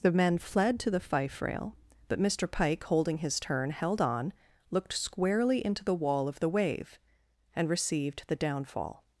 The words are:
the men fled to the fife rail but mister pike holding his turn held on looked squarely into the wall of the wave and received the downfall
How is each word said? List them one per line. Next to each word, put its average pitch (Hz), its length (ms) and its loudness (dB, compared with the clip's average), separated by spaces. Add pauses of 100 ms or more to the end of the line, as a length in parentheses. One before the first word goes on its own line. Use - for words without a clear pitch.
the 185 100 6
men 175 280 4
fled 220 400 2
to 226 120 0
the 180 80 0
fife 139 420 -2
rail - 340 -4 (320)
but - 120 0
mister 196 280 0
pike 160 380 0
holding 160 340 2
his 151 200 -2
turn 135 300 -2
held 180 320 -2
on 123 320 0 (360)
looked - 240 -2
squarely 226 720 0
into 202 200 -2
the 185 100 2
wall 143 320 0
of 147 120 -6
the 165 100 2
wave 185 500 -2 (560)
and 165 140 0
received 151 580 -2
the 160 80 0
downfall 139 680 -4 (160)